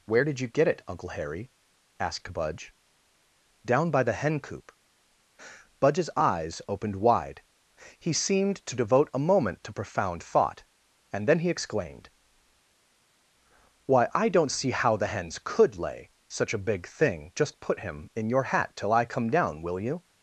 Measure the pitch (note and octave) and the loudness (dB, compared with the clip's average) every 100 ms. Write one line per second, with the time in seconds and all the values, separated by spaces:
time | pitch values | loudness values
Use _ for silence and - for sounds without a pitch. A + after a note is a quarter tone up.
0 | - A2+ D3 B2+ B2+ C#3+ E3 - - F2+ | 4 2 2 -2 -2 2 2 0 -8 -10
1 | F2+ - D2 D#2+ B2+ _ _ _ _ _ | -8 -6 -6 -8 -10 _ _ _ _ _
2 | F2+ - - F2 D#2 D#2 - _ _ _ | -6 -6 -8 -4 -4 -6 -16 _ _ _
3 | _ _ _ _ _ _ - B2 E3+ C#3+ | _ _ _ _ _ _ 0 2 4 2
4 | A#2 G#2+ D3 D#3 - C2+ - _ _ _ | 2 0 -2 -2 -6 -14 -16 _ _ _
5 | _ _ _ _ - - - _ C3+ D#3 | _ _ _ _ -20 -20 -20 _ 4 4
6 | D#3 - D3+ F2+ E2 - - G2+ G#2+ F#2+ | -2 2 2 2 -4 -8 -8 -4 -4 2
7 | A2+ G#2+ C#2+ - _ _ _ _ - - | 4 4 0 -14 _ _ _ _ -20 -6
8 | F3 D3 - F#3+ G3 F#3+ - A#2+ A2 C3 | -2 -2 0 2 2 -2 -6 -4 4 4
9 | D3+ C3 D#3 G3 G#2+ D#2+ - G#2+ G#2 - | 4 0 2 2 2 -4 -10 -10 -6 -4
10 | G2 E2+ - - D#2+ - _ _ _ _ | -2 -6 0 2 2 -2 _ _ _ _
11 | _ G2+ G#2+ E3+ E3+ D#3+ - G#2+ E2 B1 | _ -4 2 2 2 -4 -4 -6 -6 -14
12 | - _ _ _ _ _ _ _ _ _ | -20 _ _ _ _ _ _ _ _ _
13 | _ _ _ _ _ _ _ _ - B2+ | _ _ _ _ _ _ _ _ 2 4
14 | A#2 - A3+ F3+ C#3+ - C3+ A2 B2 G#2+ | 4 0 2 2 2 0 -2 0 2 2
15 | G2 G#2+ E2+ - - - G3 F#2+ E2 B1 | 0 -4 -6 -10 -6 4 4 4 -8 -8
16 | - _ _ - B2 G#2+ G2 G2 - - | -18 _ _ -6 -4 -2 -2 -4 -6 0
17 | D3 E2 D2 - D3+ _ - - G2+ D2 | 0 0 -10 -4 -4 _ -4 -4 -4 -10
18 | F2 - A2 C3 C3+ F#3 - - G#2 A2+ | -10 -6 0 0 2 -2 -2 -4 2 2
19 | A#2+ - A2+ D3+ A#2 D2+ E2+ F#2 A2 E3+ | 2 -2 0 0 0 -2 -6 -4 -4 -6
20 | _ _ | _ _